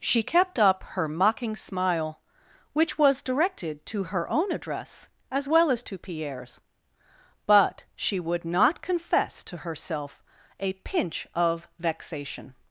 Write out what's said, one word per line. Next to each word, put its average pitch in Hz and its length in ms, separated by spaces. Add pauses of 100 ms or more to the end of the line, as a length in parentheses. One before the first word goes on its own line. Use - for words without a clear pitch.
She 226 200
kept 370 340
up 202 260 (120)
her 165 120
mocking 208 480
smile 175 640 (540)
which 320 240
was 277 240
directed 254 640
to 202 200
her 170 240
own 349 220
address 151 580 (200)
as 269 180
well 320 220
as 240 140
to - 140
Pierre's; 143 640 (880)
but 202 380 (120)
she - 240
would 170 240
not 180 380
confess - 600
to - 140
herself 151 680 (360)
a 190 140
pinch - 600
of 170 320 (100)
vexation. 143 800 (140)